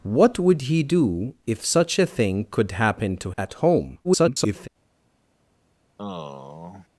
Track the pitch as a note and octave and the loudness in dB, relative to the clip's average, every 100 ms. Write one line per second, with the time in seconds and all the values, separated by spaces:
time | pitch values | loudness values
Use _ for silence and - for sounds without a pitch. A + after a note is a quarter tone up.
0 | G2 A#2 A#3 A#3+ F3+ E3 C3 D#3+ C#3+ F3 | 0 4 4 4 2 2 2 0 2 2
1 | B2 E2+ A#2 - - A2+ - E3 E3 - | 2 0 -6 -8 -6 -4 0 2 2 2
2 | F3 - G#2 F#2+ A2 - G2+ F#2 A2+ A#2+ | 0 2 0 0 -2 -2 -2 0 0 0
3 | G2+ F#2 F#2+ F2+ F#2+ - E3 E3+ C2+ C2 | -4 -4 -8 -8 -10 -2 2 2 -2 -8
4 | F3+ F#3 E3 - G#2+ G2 - _ _ _ | -2 2 2 2 -4 -4 -14 _ _ _
5 | _ _ _ _ _ _ _ _ _ - | _ _ _ _ _ _ _ _ _ -16
6 | G2+ F2+ D2 C#2 C2+ D#2 E2+ G2 F2+ | -12 -12 -12 -16 -18 -18 -18 -20 -20